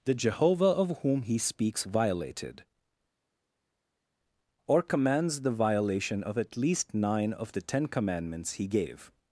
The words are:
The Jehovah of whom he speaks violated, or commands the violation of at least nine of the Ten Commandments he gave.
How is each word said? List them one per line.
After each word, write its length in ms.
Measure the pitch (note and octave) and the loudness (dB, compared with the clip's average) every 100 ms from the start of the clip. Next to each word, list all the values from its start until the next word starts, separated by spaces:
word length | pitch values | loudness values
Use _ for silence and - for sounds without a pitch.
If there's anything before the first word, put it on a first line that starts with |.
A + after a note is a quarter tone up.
The 100 | - | 0
Jehovah 580 | B2+ A2+ G2+ D#3+ F3+ F#3+ | 0 0 4 4 6 4
of 240 | F3+ F#3 E3+ | 4 0 0
whom 200 | C#3 C3+ | 0 0
he 160 | A2 A2+ | 0 0
speaks 460 | - - G#2+ - | -2 0 -2 -2
violated, 800 | G2 G#2+ A2 F2+ C#2 - B1 - - _ _ _ _ _ _ _ _ _ _ _ _ _ _ _ _ _ _ _ - | -2 0 0 0 -4 -8 -12 -14 -20 _ _ _ _ _ _ _ _ _ _ _ _ _ _ _ _ _ _ _ 2
or 160 | D3+ | 2
commands 600 | E3+ D3 C3+ C#3 E3+ D3 | 2 2 4 2 0 0
the 100 | C3+ | -2
violation 720 | A2+ A2 G#2 G#2 G2 - G2+ | 2 4 4 2 0 -2 -4
of 160 | F#2+ A2 | -2 -4
at 180 | G#2+ A#2+ | -4 -2
least 380 | C#3 F3 - | 0 0 -2
nine 400 | G#2+ G#2 G#2+ G#2+ | 0 0 2 0
of 180 | A2 A2 | -4 -6
the 80 | G2 | -6
Ten 240 | - C3+ | -4 -4
Commandments 680 | D3+ C3+ G2+ F2 E2 E2 E2 | -2 -2 -2 -2 -6 -8 -10
he 120 | - G2 | -6 -2
gave. 460 | G#2 D#2 A#1+ - _ _ | -2 -2 -8 -20 _ _